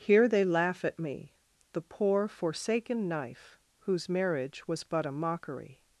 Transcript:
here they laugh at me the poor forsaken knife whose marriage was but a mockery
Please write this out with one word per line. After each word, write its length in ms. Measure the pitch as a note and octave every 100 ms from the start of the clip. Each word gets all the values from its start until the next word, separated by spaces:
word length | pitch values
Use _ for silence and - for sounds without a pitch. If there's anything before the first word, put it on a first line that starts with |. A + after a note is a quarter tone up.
here 240 | - G#3 A#3+
they 160 | G#3
laugh 400 | F#3+ E3 F3 F3+
at 140 | D#3+ -
me 380 | D#3 B2+ C#3+ _ _ _ _
the 80 | F3+
poor 460 | - - G3+ G3 G#3
forsaken 800 | - E3+ D#3+ - A3+ A3+ A#3 F#3+
knife 520 | D#3+ B2 B2+ - - _ _
whose 280 | - F3+ -
marriage 580 | F3+ F#3 D3+ C3+ - -
was 160 | D#3+
but 220 | - D#3+
a 60 | D3+
mockery 720 | C#3 E3 E3+ - B2+ A2+ C3 _ _